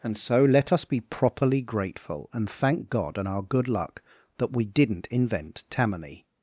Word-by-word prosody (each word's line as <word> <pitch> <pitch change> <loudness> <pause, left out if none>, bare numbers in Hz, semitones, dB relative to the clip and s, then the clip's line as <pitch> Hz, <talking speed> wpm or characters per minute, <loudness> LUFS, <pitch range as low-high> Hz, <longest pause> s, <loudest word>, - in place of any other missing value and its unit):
And 110 -2 -3
so 120 +5 +4
let 140 +2 +5
us 170 -7 +4
be 130 -1 -2
properly 130 +3 +1
grateful 100 - -6
and 110 -4 -3
thank 135 +9 0
God 115 -5 -3
and 100 0 -3
our 100 +1 -3
good 125 +5 0
luck 115 -5 -3 0.4
that - - -2
we 120 -2 0
didn't 105 -3 +1
invent 115 -10 -2
Tammany. 90 - -2
115 Hz, 175 wpm, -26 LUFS, 100-130 Hz, 0.4 s, let